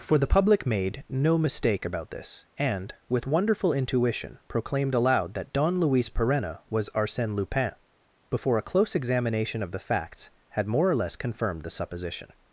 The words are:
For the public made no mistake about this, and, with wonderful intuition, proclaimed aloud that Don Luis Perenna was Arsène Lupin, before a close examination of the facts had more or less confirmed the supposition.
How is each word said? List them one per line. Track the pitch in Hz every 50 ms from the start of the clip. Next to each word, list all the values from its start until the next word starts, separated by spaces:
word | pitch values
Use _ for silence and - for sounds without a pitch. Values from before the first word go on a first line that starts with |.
For | - - 156
the | 143 139
public | - - 196 190 208 214 202 -
made | 127 110 98 95 95 104 - -
no | - 131 131 139 160 165
mistake | 160 156 151 - - - 120 104 92 -
about | 87 90 85 80 -
this, | - - - - - - - _ _
and, | - 147 131 104 92 92 101 - _ _ _
with | 123 120 -
wonderful | 135 143 170 202 214 208 - - 175 127
intuition, | 135 131 - - 123 120 123 110 - - - - - _
proclaimed | _ - 117 - - 139 139 139 135 131
aloud | 123 117 127 131 110 90 87 104
that | 98 - -
Don | - 139 151 170 185 180
Luis | 175 147 131 127 120 -
Perenna | - - 117 120 143 139 101 82 76 - _ _
was | 110 110 101 - -
Arsène | 110 107 107 - - 120 110 104
Lupin, | 101 98 - - 135 127 104 - _ _ _ _ _ _ _ _ _ _ _
before | - 120 - 135 120
a | 110 -
close | - - 185 214 - -
examination | 165 127 120 127 123 120 117 110 110 110 - - 113
of | 101 87 95
the | 90
facts | - - 117 95 80 - - - - - _ _ _ _
had | - - 101
more | 104 110 135 175 190
or | 165
less | 120 92 85 -
confirmed | - - 120 110 - 117 101 87 80 76
the | 82
supposition. | - - 87 - 90 87 90 85 - - - - - _ _ _